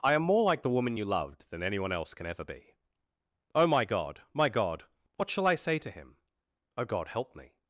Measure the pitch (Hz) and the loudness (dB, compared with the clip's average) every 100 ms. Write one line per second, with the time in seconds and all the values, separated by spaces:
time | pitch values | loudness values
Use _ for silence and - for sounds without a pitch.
0 | 135 151 170 214 208 160 131 123 123 113 | 4 4 4 4 4 2 2 2 2 -2
1 | 101 95 73 71 - 85 90 101 95 90 | 0 0 -2 -10 -12 -4 -2 -2 -2 -2
2 | 78 - 85 85 80 69 _ _ _ _ | -4 -8 -8 -8 -10 -12 _ _ _ _
3 | _ _ _ _ _ 151 165 143 110 101 | _ _ _ _ _ 2 4 4 2 0
4 | 76 76 _ 143 147 113 95 80 - _ | -2 -8 _ 0 0 2 0 -2 -10 _
5 | _ - 196 - 190 170 - 160 123 82 | _ -8 -4 0 0 0 0 -4 -4 -14
6 | 67 _ _ _ _ _ _ - 120 101 | -20 _ _ _ _ _ _ -8 -2 -2
7 | 80 113 127 78 65 _ | -2 -4 -6 -12 -20 _